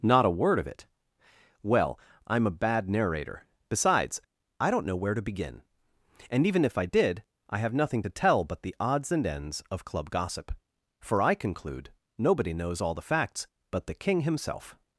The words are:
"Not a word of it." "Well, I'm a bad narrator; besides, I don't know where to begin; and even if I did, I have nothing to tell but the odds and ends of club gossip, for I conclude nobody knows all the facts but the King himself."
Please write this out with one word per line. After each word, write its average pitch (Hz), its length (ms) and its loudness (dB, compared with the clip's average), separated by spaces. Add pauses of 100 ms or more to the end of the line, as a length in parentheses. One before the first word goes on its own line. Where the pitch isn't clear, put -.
"Not 120 240 6
a 101 40 6
word 123 280 2
of 76 100 -2
it." - 200 -14 (720)
"Well, 101 380 2 (280)
I'm 113 200 2
a 98 40 2
bad 110 380 0
narrator; 85 560 -2 (240)
besides, 113 520 0 (400)
I 156 100 2
don't 214 160 -2
know 92 100 -2
where 101 180 0
to 110 80 -2
begin; 90 400 -8 (680)
and 135 160 4
even 185 180 4
if 113 140 0
I 90 80 -2
did, 104 380 2 (260)
I 101 100 -2
have 113 140 -2
nothing 135 300 0
to 104 80 -6
tell 127 360 2
but 85 180 -8
the 95 180 -6
odds 139 320 0
and 156 120 2
ends 73 460 -4
of 92 140 -6
club 78 260 -6
gossip, 87 400 -6 (500)
for 101 200 0
I 156 140 4
conclude 73 560 -6 (280)
nobody 127 340 2
knows 85 280 -2
all 82 140 0
the 82 60 -8
facts - 460 -4 (240)
but - 160 -4
the 90 80 -8
King 185 260 0
himself." - 560 -4 (220)